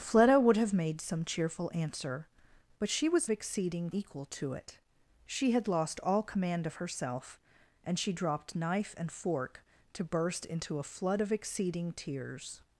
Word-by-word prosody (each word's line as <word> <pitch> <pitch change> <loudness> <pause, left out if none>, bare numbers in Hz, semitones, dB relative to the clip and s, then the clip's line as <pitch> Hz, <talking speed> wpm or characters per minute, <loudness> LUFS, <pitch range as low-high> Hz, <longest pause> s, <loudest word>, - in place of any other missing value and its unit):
Fleda 235 +4 +9
would 235 -4 +8
have 220 -2 +3
made 160 -4 +1
some 165 -1 -3
cheerful 165 0 -2
answer, 155 -2 -4 0.5
but 210 - 0
she 305 +8 +3
was 330 -7 +4
exceeding 175 -5 -2
equal 185 -8 -6
to 145 -1 -5
it; - - -11 0.5
she 265 -3 +1
had 240 -2 +3
lost 165 -5 +1
all 200 +4 +3
command 175 -5 -1
of 160 - -4
herself, 130 -8 -6 0.5
and 175 +2 0
she 205 - +1
dropped 150 -4 -2
knife 180 +4 -1
and 165 -1 -4
fork 155 -9 -4 0.3
to 200 - -3
burst 170 +2 -1
into 165 -1 -4
a 140 - -5
flood 195 +7 -1
of 215 +1 -2
exceeding 180 -5 -2
tears. 140 -5 -8
175 Hz, 165 wpm, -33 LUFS, 160-205 Hz, 0.5 s, Fleda